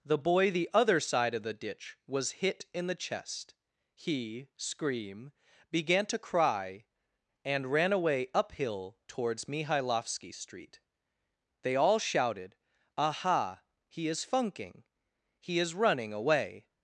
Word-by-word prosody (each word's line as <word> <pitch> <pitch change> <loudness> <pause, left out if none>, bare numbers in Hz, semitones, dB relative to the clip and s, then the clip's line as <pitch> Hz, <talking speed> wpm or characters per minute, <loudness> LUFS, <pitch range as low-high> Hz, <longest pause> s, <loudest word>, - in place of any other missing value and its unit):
The 155 - +2
boy 175 +6 +4
the 180 -3 -1
other 215 -5 +7
side 120 -4 +1
of 115 - -4
the 110 -1 -4
ditch - - -10
was 135 +3 -2
hit 190 0 0
in 175 0 -4
the 180 - -1
chest; 175 - -7 0.4
he 125 -4 -5
scream, 120 -3 -5 0.4
began 175 +5 +3
to 225 +2 -1
cry 105 - 0 0.6
and 135 -1 -1
ran 165 +7 +4
away 155 -10 +2
uphill 115 - -2
towards 115 -3 -3
Mihailovsky 140 -6 -2
Street. - - -13 0.8
They 130 +1 0
all 205 +10 +6
shouted: 110 - 0 0.4
"Aha, 150 - +1 0.3
he 165 -1 -5
is 160 0 -1
funking, 225 - -3 0.5
he 175 -1 -2
is 170 -1 +1
running 170 - +2
away. 105 - +1
145 Hz, 130 wpm, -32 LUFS, 115-175 Hz, 0.8 s, other